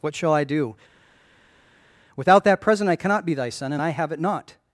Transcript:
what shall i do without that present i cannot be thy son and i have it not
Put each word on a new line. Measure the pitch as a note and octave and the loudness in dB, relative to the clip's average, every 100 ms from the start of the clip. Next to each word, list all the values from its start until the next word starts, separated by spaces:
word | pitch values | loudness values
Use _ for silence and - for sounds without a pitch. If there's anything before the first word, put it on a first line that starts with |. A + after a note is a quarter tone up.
what | D#3 | -8
shall | D3 E3+ | -4 0
i | D3+ | 0
do | C#3+ D3+ B2+ G#2+ _ _ _ _ _ _ _ _ _ _ _ _ _ | 0 -2 -2 -8 _ _ _ _ _ _ _ _ _ _ _ _ _
without | - C3+ G3 | -4 6 6
that | G3+ F#3+ | 6 2
present | - G#3 G3+ | 2 0 0
i | E3 | 0
cannot | F#3+ G#3 | 0 -2
be | E3+ | -2
thy | C#3+ B2 | -4 -6
son | - C3+ | -6 -6
and | D3 | -4
i | D#3+ | -4
have | D3+ D3+ | -4 -6
it | D#3 | -4
not | F3+ E3+ - - _ | -4 -4 -10 -20 _